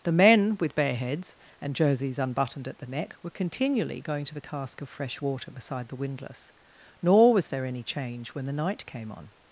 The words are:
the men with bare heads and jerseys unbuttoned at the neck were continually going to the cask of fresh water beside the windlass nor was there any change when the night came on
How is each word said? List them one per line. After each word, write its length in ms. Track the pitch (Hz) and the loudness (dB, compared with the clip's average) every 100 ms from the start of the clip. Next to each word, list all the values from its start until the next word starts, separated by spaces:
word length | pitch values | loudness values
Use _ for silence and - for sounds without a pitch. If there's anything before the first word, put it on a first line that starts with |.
the 80 | - | 4
men 460 | 165 202 226 202 202 | 8 8 8 4 0
with 140 | 156 | 0
bare 220 | - 139 | 0 0
heads 400 | 120 127 151 185 - - - | 0 -2 -4 -8 -16 -20 -10
and 140 | 143 | -6
jerseys 420 | 135 151 131 135 127 | 2 2 4 0 -2
unbuttoned 500 | 131 123 131 143 131 | -2 0 -2 -4 -10
at 120 | - | -10
the 100 | 120 | -8
neck 260 | 135 - - | -8 -8 -10
were 80 | 170 | -14
continually 720 | - 180 - 269 262 143 135 | -4 -4 0 0 0 -2 -4
going 240 | 143 147 | -6 -6
to 100 | 143 | -6
the 60 | 147 | -10
cask 400 | - 147 135 - | -8 -8 -8 -8
of 80 | 139 | -12
fresh 340 | - 135 - | -8 -8 -4
water 300 | 139 131 - | -4 -4 -8
beside 380 | 127 - 131 117 | -12 -8 -8 -8
the 100 | 127 | -6
windlass 540 | 135 135 139 - - _ _ - - _ | -6 -6 -12 -14 -16 _ _ -20 -20 _
nor 320 | 170 202 240 | 6 8 8
was 140 | 220 - | 6 2
there 180 | 135 131 | -4 -4
any 160 | 127 | -4
change 540 | 117 143 127 120 117 143 | -6 -6 -6 -8 -8 -6
when 100 | 131 | -4
the 60 | |
night 340 | 143 165 208 - | -2 -2 -4 -10
came 260 | 127 110 | -10 -10
on 200 | 90 76 _ _ | -12 -16 _ _